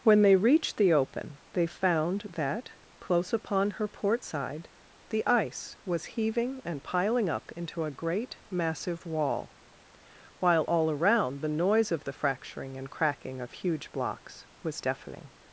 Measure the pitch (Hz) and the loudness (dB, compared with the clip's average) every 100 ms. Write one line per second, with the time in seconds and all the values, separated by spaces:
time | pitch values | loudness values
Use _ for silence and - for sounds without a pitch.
0 | 226 208 202 190 220 311 - - 190 156 | 6 8 8 6 6 4 2 2 4 4
1 | 135 - - 143 - 190 170 - 185 160 | 2 -4 -10 -14 -6 -2 -2 0 0 2
2 | 160 196 190 170 139 185 - - - - | 0 -2 -6 -4 -2 -4 -8 -20 -20 -20
3 | - 175 175 220 - 196 202 - 214 - | 0 0 0 -4 -2 0 0 -2 -6 -2
4 | 202 233 - 147 127 151 170 - - - | 0 0 -2 -6 -6 -8 -12 -20 -20 -20
5 | - 220 - 240 139 - - - - 170 | -6 -2 2 2 0 -6 -14 -12 -4 -2
6 | - - 220 220 240 262 - 147 - 180 | -2 -2 0 0 -2 -4 -6 -6 -4 -2
7 | 196 240 190 117 - - 170 - 156 135 | 0 0 0 -2 -6 -8 -6 -4 -4 -4
8 | 165 180 254 - - 180 165 160 - 170 | -2 -2 -4 -12 -6 -2 -2 -2 -6 -6
9 | 170 156 143 113 - - - - - - | -4 -2 0 -2 -6 -18 -20 -20 -20 -20
10 | - - - - 180 165 - 170 160 147 | -20 -20 -20 0 4 4 4 2 2 2
11 | 175 226 131 139 151 151 185 214 220 160 | 4 4 2 -2 -2 0 2 2 2 -2
12 | - - 143 131 - - 135 135 135 - | -4 -2 -2 -2 -8 -10 -8 -8 -10 0
13 | 156 139 131 131 123 - 185 156 - 139 | 0 0 -8 -8 -8 -4 -4 -2 -4 -4
14 | 120 - - - - - 165 - 131 131 | -4 -4 -14 -20 -20 -10 -8 -4 -4 -4
15 | - - 135 - - | -8 -14 -16 -20 -20